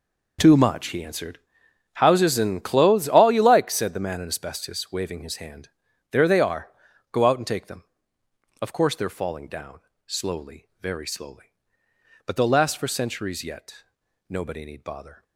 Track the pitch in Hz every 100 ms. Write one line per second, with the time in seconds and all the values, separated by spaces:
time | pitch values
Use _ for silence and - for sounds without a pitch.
0 | _ _ _ - 160 147 123 80 - 90
1 | 80 - 82 - _ _ _ _ _ -
2 | 139 180 175 123 107 92 - 131 170 214
3 | 143 147 226 233 220 240 - - 104 95
4 | 95 90 85 - 87 - - 90 - 92
5 | 92 85 82 - 80 73 - _ _ _
6 | _ 123 165 190 113 80 - _ _ _
7 | _ 120 120 127 113 104 - 87 _ _
8 | _ _ _ _ _ _ 110 - 160 -
9 | 98 - 92 78 71 80 71 69 _ _
10 | _ - 98 85 71 73 _ _ 92 85
11 | 76 - 71 64 _ _ _ _ _ _
12 | _ _ - 98 120 135 151 - 139 -
13 | 120 - 101 85 82 73 - - _ _
14 | _ _ _ 92 80 78 76 73 78 71
15 | 69 73 _